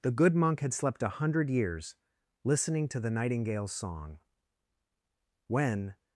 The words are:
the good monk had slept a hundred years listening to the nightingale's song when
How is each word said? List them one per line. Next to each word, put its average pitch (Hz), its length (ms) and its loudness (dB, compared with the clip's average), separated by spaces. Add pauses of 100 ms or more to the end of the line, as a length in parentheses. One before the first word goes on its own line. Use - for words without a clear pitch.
the 131 100 0
good 165 240 6
monk 160 260 2
had 135 120 -2
slept - 300 -2
a 104 160 -2
hundred 156 300 0
years 95 460 -2 (480)
listening 151 460 0
to 131 100 -6
the 113 120 -2
nightingale's 113 600 -2
song 78 460 -8 (1300)
when 107 500 0 (200)